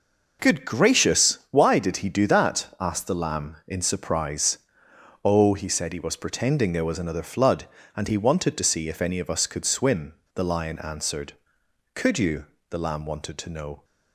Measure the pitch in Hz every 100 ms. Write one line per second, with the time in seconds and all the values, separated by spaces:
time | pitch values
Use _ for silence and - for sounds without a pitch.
0 | _ _ _ _ 269 185 - 110 214 262
1 | - 80 - - _ 139 196 202 101 -
2 | 98 101 104 196 127 - - - 90 82
3 | - 90 80 78 73 80 - 95 - 98
4 | - 82 76 76 - - _ _ _ -
5 | - _ 101 104 104 98 95 - 85 87
6 | 80 - 82 - 120 151 101 85 80 82
7 | 85 82 - - 127 82 - - - -
8 | 104 104 113 175 147 - 92 85 80 -
9 | 87 90 82 80 - 90 - - 131 98
10 | 76 _ _ - 90 85 80 80 80 78
11 | - 78 71 _ _ _ _ _ _ -
12 | 262 190 90 73 73 _ _ 87 82 76
13 | 76 76 - 78 - 80 73 71 _ _
14 | _